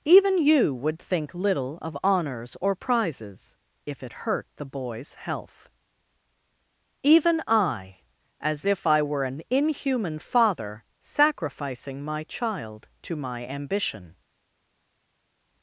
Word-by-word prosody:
Even 380 +3 +8
you 295 - +5
would 150 +5 -2
think 165 -3 -3
little 175 -7 -1
of 160 -3 -6
honors 145 -12 0
or 195 +1 +2
prizes 170 - -3 0.3
if - - -7
it - - -11
hurt - - -1
the 145 - -8
boy's 130 -2 -7
health." - - -8 1.3
Even 325 +3 +6
I! 125 - +1 0.4
as 155 +1 -1
if 200 -1 +1
I 155 0 +5
were 145 -2 -1
an 135 +5 -6
inhuman 265 - 0
father 160 - +1
sacrificing 140 - 0
my 155 +1 -4
child 155 - -5
to 170 - -4
my 125 -5 -5
ambition. 135 - -3
155 Hz, 115 wpm, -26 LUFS, -, 1.3 s, Even